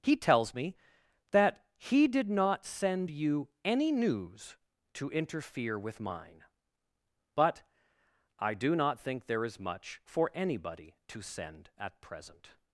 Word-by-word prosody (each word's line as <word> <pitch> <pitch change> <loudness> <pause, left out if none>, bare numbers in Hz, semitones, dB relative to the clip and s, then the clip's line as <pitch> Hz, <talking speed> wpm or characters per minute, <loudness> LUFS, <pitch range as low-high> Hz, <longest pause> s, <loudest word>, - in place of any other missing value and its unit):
He 290 +2 +6
tells 115 - +5
me 150 +10 -5 0.6
that 205 0 +5
he 285 +5 +5
did 265 -5 +1
not 195 -1 +2
send 185 -3 -1
you 150 -1 -1
any 270 +10 +3
news 115 - -2 0.4
to 140 +1 -6
interfere 145 -8 -4
with 110 +2 -9
mine, 85 -5 -9 0.9
but - - +4 0.7
I 105 0 -1
do 140 - +1
not 145 -2 +1
think 130 -2 -6
there 115 -1 -1
is 115 -4 -7
much 90 -2 -8
for 165 0 0
anybody 95 - -5
to - - -12
send 80 -1 -11
at - - -10
present. - - -16
145 Hz, 135 wpm, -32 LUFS, -, 0.9 s, He